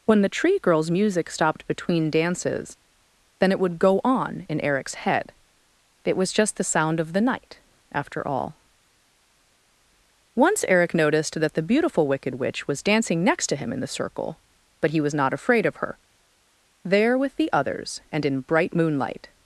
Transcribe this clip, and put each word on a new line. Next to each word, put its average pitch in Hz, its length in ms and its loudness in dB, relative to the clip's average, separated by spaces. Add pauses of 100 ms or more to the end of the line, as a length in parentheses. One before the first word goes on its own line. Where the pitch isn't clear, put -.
When 214 180 6
the 196 60 2
Tree 381 300 2
Girl's 160 300 2
music 175 400 0
stopped - 380 -2
between 160 420 -2
dances, 160 680 -2 (640)
then 190 120 4
it 185 80 0
would 175 180 0
go 190 260 4
on 196 460 -2
in 156 120 -2
Eric's 139 340 -4
head. - 380 -2 (720)
It 175 120 0
was 185 160 -2
just 214 220 0
the 208 80 -4
sound 160 360 0
of 160 140 -6
the 196 80 0
night - 380 -4 (320)
after - 360 -6
all. 139 280 -4 (1800)
Once 349 320 4
Eric 175 280 4
noticed 156 440 2
that 156 140 0
the 165 80 0
Beautiful 214 460 2
Wicked 135 280 -2
Witch 123 320 -6
was 143 140 -4
dancing 202 420 0
next 294 240 0
to - 80 0
him - 160 -6
in - 100 -6
the 160 60 -6
circle - 520 -8 (400)
but 165 100 0
he 156 120 0
was 147 120 0
not 139 200 0
afraid 202 340 0
of 139 100 -2
her - 220 -8 (840)
there 208 320 2
with 269 200 -2
the 320 180 0
others, - 480 -4 (100)
and 151 140 -2
in 135 160 0
bright 165 340 0
moonlight. 156 540 -2 (160)